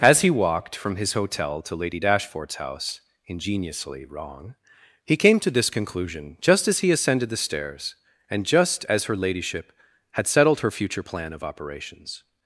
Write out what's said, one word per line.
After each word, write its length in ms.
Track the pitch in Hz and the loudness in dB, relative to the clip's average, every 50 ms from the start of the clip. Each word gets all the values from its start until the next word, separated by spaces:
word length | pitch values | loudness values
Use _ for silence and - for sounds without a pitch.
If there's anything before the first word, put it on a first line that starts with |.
As 200 | 120 127 151 - | 10 8 8 8
he 100 | - 185 | 4 4
walked 440 | 160 117 95 82 82 85 - - - | 4 4 2 2 2 0 -4 -8 -16
from 200 | - - 101 98 | -8 -6 -6 -4
his 180 | 95 107 95 - | -2 -4 -2 -2
hotel 480 | 110 101 98 - - 82 73 73 78 | -2 -4 -4 -4 -4 -4 -4 -4 -6
to 140 | - - 92 | -6 -8 -6
Lady 260 | 82 87 85 87 85 | -4 -4 -4 -4 0
Dashfort's 560 | 87 101 101 101 - - - 80 76 - - | 4 4 4 4 2 -4 -8 -10 -8 -8 -8
house, 460 | - 73 65 67 69 - - - - _ _ _ _ _ | -8 -8 -8 -8 -8 -10 -10 -10 -12 _ _ _ _ _
ingeniously 800 | - 90 85 80 98 101 98 90 82 76 - - 73 67 67 67 | -10 -10 -6 -4 -4 -2 -2 -4 -4 -6 -8 -10 -10 -12 -12 -14
wrong, 500 | 67 71 73 78 71 67 67 - 120 127 _ _ _ _ _ _ _ _ _ _ | -12 -12 -12 -12 -12 -12 -14 -16 -18 -18 _ _ _ _ _ _ _ _ _ _
he 120 | - 156 | 0 0
came 220 | - - 202 220 214 | 6 8 6 6 6
to 100 | - 185 | 2 0
this 180 | 127 123 113 | 0 0 0
conclusion, 720 | - - 117 104 - - 90 90 87 82 78 73 73 78 _ | 0 -2 -4 -4 -4 -4 -4 -4 -4 -6 -10 -12 -14 -14 _
just 280 | - - 185 196 - | 4 4 4 6 4
as 120 | 220 190 - | 0 0 2
he 100 | - 180 | 2 2
ascended 380 | 170 - - - 131 127 123 | 2 2 2 2 2 0 0
the 80 | 113 113 | -2 -4
stairs, 600 | - - - - 73 73 73 69 - - - - _ _ _ _ _ _ _ | -6 -4 -4 -4 -6 -6 -8 -10 -10 -12 -12 -12 _ _ _ _ _ _ _
and 160 | 104 101 98 | -4 -4 0
just 400 | - 147 170 180 175 - - - - | 4 4 4 4 4 -2 -6 -2 0
as 160 | 107 104 - | 0 0 0
her 120 | - 110 | -2 -2
ladyship 560 | 95 95 92 92 90 82 - - 82 - _ _ _ _ _ _ _ _ _ | -2 0 -2 -2 -2 -4 -6 -8 -8 -10 _ _ _ _ _ _ _ _ _
had 160 | - - 110 - | -6 -4 -2 2
settled 320 | - 151 147 156 151 - | 4 6 6 6 4 2
her 100 | - 110 | 0 -4
future 320 | - - 104 95 - 98 | -2 -2 -4 -4 -4 -8
plan 320 | 90 - - 87 80 80 80 | -8 -6 -8 -6 -6 -8 -8
of 100 | 76 78 | -8 -10
operations. 800 | 78 73 - 76 73 73 71 - - - - 82 - - - _ _ _ _ _ | -10 -10 -10 -12 -12 -10 -12 -12 -14 -16 -14 -14 -14 -14 -14 _ _ _ _ _